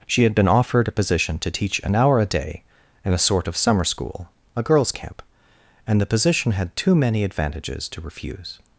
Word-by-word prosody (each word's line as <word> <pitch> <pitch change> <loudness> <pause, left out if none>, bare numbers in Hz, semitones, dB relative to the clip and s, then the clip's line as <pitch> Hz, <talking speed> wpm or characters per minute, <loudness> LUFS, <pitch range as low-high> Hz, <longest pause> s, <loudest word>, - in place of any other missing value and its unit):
She 125 - +3
had 110 -2 +2
been 105 -2 +4
offered 120 +1 +3
a - - -2
position 90 -6 -1
to - - -4
teach 100 -1 -2
an 100 - -1
hour 130 +2 +4
a 110 - +2
day 100 - -5 0.4
in 95 - 0
a - - +1
sort 90 +1 +2
of 85 - -6
summer 100 -6 +2
school, 85 +2 -5 0.3
a 120 - -3
girls' 145 -1 +3
camp, - - -14 0.7
and 105 -1 +2
the 100 - +1
position 115 +3 +1
had 95 -2 -5
too 190 -1 +2
many 120 -9 +1
advantages 80 -7 -6
to - - -13
refuse. 85 -3 -12
105 Hz, 205 wpm, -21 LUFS, 90-120 Hz, 0.7 s, been